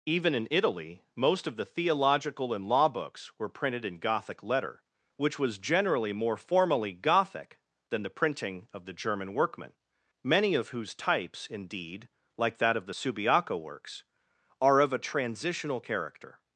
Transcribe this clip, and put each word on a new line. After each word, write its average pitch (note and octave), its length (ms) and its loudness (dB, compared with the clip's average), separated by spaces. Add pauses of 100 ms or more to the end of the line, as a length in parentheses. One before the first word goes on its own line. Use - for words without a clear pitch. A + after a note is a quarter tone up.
Even E3 260 2
in A#2 160 0
Italy F#2 540 0 (120)
most D#3 300 2
of B2+ 120 -6
the G#2+ 80 -2
theological C#3 880 0
and G2 120 -6
law C3+ 220 6
books G2 480 -8
were G#2+ 120 -6
printed B2 360 -4
in F2 140 -6
Gothic A2 420 -2
letter, G#2+ 400 -4 (340)
which D3 220 0
was A#2+ 220 0
generally C3+ 520 2
more A2 260 0
formally D3+ 540 2
Gothic D3 680 0 (320)
than A2 100 0
the G2 80 -6
printing G2+ 640 -2
of F2+ 120 -12
the F#2 80 -12
German G2 420 -4
workmen, A#2+ 380 -4 (500)
many F#3 320 2
of A#2 140 0
whose A2+ 260 -8
types, B2+ 500 -4
indeed, F#2+ 640 -10 (280)
like A#2 220 0
that A2+ 200 4
of F#2+ 100 -4
the F#2+ 80 -6
Subiaco A#2 640 0
works, D2+ 480 -12 (560)
are C3+ 180 8
of C#3 140 4
a B2 60 -2
transitional C3+ 840 -4
character. E2 600 -6 (160)